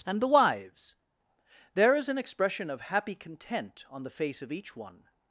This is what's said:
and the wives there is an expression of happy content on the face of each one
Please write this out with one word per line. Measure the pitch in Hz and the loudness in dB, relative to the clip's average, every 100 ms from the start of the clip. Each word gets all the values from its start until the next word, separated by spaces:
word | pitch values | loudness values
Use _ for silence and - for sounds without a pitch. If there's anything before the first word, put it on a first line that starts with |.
and | - 208 | -4 -2
the | 254 | 6
wives | 285 214 107 95 - - - _ _ _ _ _ - _ | 8 6 2 -8 -10 -12 -12 _ _ _ _ _ -20 _
there | 185 226 | 4 4
is | 285 277 | 4 0
an | 269 | -4
expression | - - 190 - 170 | -4 0 0 0 -6
of | 131 | -8
happy | - 196 214 | -2 -2 -2
content | 190 165 156 - 226 104 - - | -12 -14 -16 -6 -6 -6 -14 -14
on | 135 | -12
the | 131 | -12
face | - 151 131 | -4 -4 -4
of | 127 | -6
each | 165 202 | -10 -10
one | 120 101 90 _ _ _ | -14 -16 -16 _ _ _